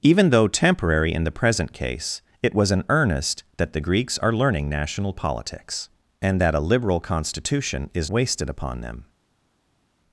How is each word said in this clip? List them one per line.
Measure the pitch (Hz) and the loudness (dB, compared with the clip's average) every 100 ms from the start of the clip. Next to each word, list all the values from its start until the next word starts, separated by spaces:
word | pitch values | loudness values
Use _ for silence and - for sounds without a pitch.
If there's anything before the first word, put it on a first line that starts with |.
Even | 143 180 185 | 6 6 6
though | 120 107 | 6 4
temporary | - 175 180 85 78 80 | 4 2 2 2 2 2
in | 80 | 0
the | 80 - | -2 0
present | 117 98 80 | 0 0 -4
case, | - 62 64 - - _ _ | -6 -8 -6 -8 -10 _ _
it | 120 | 0
was | 101 101 | 2 2
an | 95 - | 0 0
earnest | 147 131 69 - - _ - | 2 2 0 -4 -8 _ -4
that | 82 | -4
the | 80 | -2
Greeks | 76 95 - - | 0 0 0 -2
are | 110 | -2
learning | 113 135 85 73 | 2 0 0 -2
national | 73 73 - 101 | -2 -4 -4 -6
politics, | - 80 58 - - - - - _ _ _ | -4 -6 -6 -8 -14 -12 -12 -12 _ _ _
and | 98 95 | 0 2
that | 85 78 | 2 2
a | |
liberal | 78 123 113 85 | 2 2 2 -2
constitution | - 82 78 - - 143 - 67 69 | 0 -4 -4 -8 -4 -4 -4 -6 -6
is | 87 78 | -6 -2
wasted | 110 127 - 69 | -2 -2 -4 -6
upon | - 69 60 | -6 -8 -8
them. | 58 58 - _ _ _ _ _ _ _ _ _ _ | -10 -12 -18 _ _ _ _ _ _ _ _ _ _